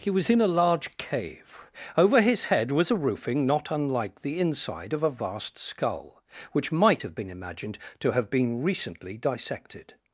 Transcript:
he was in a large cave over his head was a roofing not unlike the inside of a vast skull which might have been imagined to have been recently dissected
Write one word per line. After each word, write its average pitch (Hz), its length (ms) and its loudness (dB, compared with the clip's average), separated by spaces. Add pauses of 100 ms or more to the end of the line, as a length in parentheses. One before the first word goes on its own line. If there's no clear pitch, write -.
he - 80 -2
was 190 220 2
in 233 100 6
a 214 60 4
large 175 500 2
cave - 640 -8 (360)
over 208 260 8
his 214 240 2
head 120 260 2
was 156 180 2
a 240 60 4
roofing 135 500 0
not 147 240 0
unlike 135 520 -2
the 147 180 -4
inside 113 540 -2
of 151 100 -2
a 156 80 2
vast 104 480 -6
skull 82 640 -6 (300)
which - 180 0
might 175 320 4
have 92 120 -8
been 98 160 -8
imagined 92 480 -10 (220)
to 127 120 2
have 113 180 0
been 123 340 0
recently 104 540 -6
dissected - 760 -6 (180)